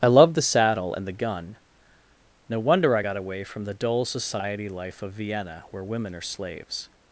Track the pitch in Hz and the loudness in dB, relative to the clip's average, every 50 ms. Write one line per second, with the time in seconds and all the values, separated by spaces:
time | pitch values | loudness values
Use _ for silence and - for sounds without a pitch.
0 | 123 123 123 135 160 165 160 160 139 - - 120 110 110 110 104 92 90 - - | 6 8 10 10 10 10 6 -2 -2 2 4 4 4 4 2 0 -2 -4 -4 -4
1 | 98 98 92 104 117 113 101 87 85 87 113 - _ _ _ _ _ _ _ _ | -6 -6 -6 -4 -4 -4 -4 -6 -8 -12 -16 -18 _ _ _ _ _ _ _ _
2 | _ _ _ _ _ _ _ _ _ - 117 113 110 135 170 190 170 139 120 107 | _ _ _ _ _ _ _ _ _ -6 -6 -2 2 4 4 4 4 4 2 2
3 | 101 101 98 101 95 95 95 95 98 - - 110 104 98 101 - 123 117 117 120 | 0 -2 -4 -4 -6 -6 -8 -8 -8 -10 -10 -8 -8 -8 -6 -4 -2 0 0 0
4 | 123 - - 123 - - - 104 98 101 104 104 104 101 92 90 92 92 - - | -2 -2 -6 -8 -6 -6 -6 -4 -4 -4 -4 -6 -6 -8 -8 -8 -10 -10 -10 -10
5 | 104 95 98 107 107 104 104 104 98 87 80 80 - - - 98 95 98 113 117 | -12 -10 -8 -8 -6 -4 -4 -6 -6 -8 -12 -16 -16 -12 -12 -10 -8 -6 -6 -6
6 | 110 98 87 85 - - - - 98 90 82 78 78 _ - - - - _ _ | -6 -6 -8 -10 -10 -10 -8 -8 -8 -8 -8 -12 -12 _ -12 -12 -12 -14 _ _
7 | _ _ | _ _